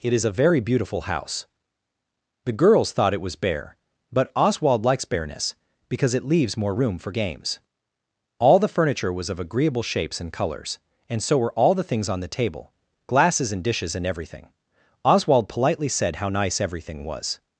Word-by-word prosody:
It 120 0 -1
is 115 -2 +2
a 115 - +2
very 165 - +4
beautiful 120 -3 -1
house. - - -5 1.0
The - - -1
girls - - +5
thought - - +2
it - - -4
was - - -7
bare - - -4 0.4
but 130 0 +2
Oswald 150 - +3
likes 130 +1 +2
bareness 75 -4 -4 0.3
because 130 0 0
it 130 -1 -1
leaves 140 - +1
more 100 -3 -2
room 115 -5 0
for - - -9
games. - - -4 0.8
All 185 - +9
the 215 +1 +1
furniture 145 - 0
was 90 +1 -5
of 100 -3 -5
agreeable 120 - -1
shapes 100 - -3
and 85 -2 -9
colours, - - -5 0.3
and 115 -2 -3
so 145 +7 +2
were 115 -2 0
all 185 - +5
the 185 -1 -2
things 110 -8 -3
on 90 -1 -3
the 90 - -8
table, - - -5 0.4
glasses 150 -10 +4
and 95 -4 -5
dishes 95 -7 -2
and 90 -1 -4
everything. 85 -3 -7 0.6
Oswald 130 - +5
politely 140 +4 0
said - - -1
how 100 -1 -3
nice 100 -1 -1
everything 85 -5 -6
was. 80 - -5
115 Hz, 180 wpm, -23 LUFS, 95-135 Hz, 1.0 s, All